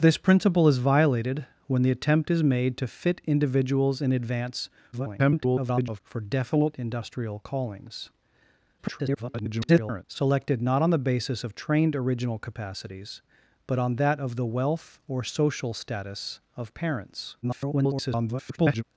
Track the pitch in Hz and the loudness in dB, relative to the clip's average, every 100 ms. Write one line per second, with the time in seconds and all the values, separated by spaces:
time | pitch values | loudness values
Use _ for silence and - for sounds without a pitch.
0 | 160 - - 190 202 175 160 127 131 139 | 6 4 6 6 6 6 4 4 4 4
1 | 156 120 117 139 131 _ - 127 127 127 | 4 2 0 -4 -6 _ 0 2 4 2
2 | - 156 147 170 151 127 127 123 123 - | 2 2 2 2 4 4 0 -2 -6 -2
3 | 175 175 - 147 143 131 131 135 135 135 | -2 -2 0 2 4 2 2 2 2 2
4 | 139 131 117 123 123 - - _ _ 120 | 0 0 0 -4 -4 -8 -12 _ _ -8
5 | 113 101 139 151 127 127 123 123 127 104 | -8 2 2 4 2 0 0 0 -2 -6
6 | _ 120 104 135 127 151 151 139 117 120 | _ -8 -4 -4 0 2 2 -2 -6 -6
7 | 113 - 113 104 - 139 123 98 113 - | -8 -6 -6 -8 -6 -4 -4 -8 -14 -16
8 | - _ _ _ _ _ _ _ - - | -16 _ _ _ _ _ _ _ -10 -6
9 | 135 139 120 117 107 110 - 170 107 101 | -4 -4 -6 -6 -6 -6 2 2 2 -6
10 | - - 135 139 - 123 120 135 165 165 | -8 -2 0 0 0 -2 0 2 2 0
11 | 131 127 - 120 113 - - 151 160 143 | 0 -2 -2 -6 -6 -10 -2 2 2 0
12 | 127 123 123 110 - 113 101 98 101 95 | -2 -2 -4 -4 -8 -10 -10 -10 -12 -14
13 | 101 - _ _ _ _ - 127 123 117 | -14 -18 _ _ _ _ -4 0 0 2
14 | 143 147 135 117 120 120 135 160 - - | 2 0 -4 -4 -2 0 0 -2 -8 -20
15 | - 131 113 - 151 - 123 110 - 107 | -8 -6 -4 0 0 0 -6 -8 -6 -6
16 | 98 101 - - _ - 117 - 165 127 | -6 -10 -12 -14 _ -12 -12 -6 -4 -4
17 | 90 - - - 123 - 139 143 139 139 | -6 -14 -14 -8 -6 -4 -2 2 2 0
18 | - 117 113 123 - - 160 110 - | -2 -2 -2 -4 -8 0 2 2 -6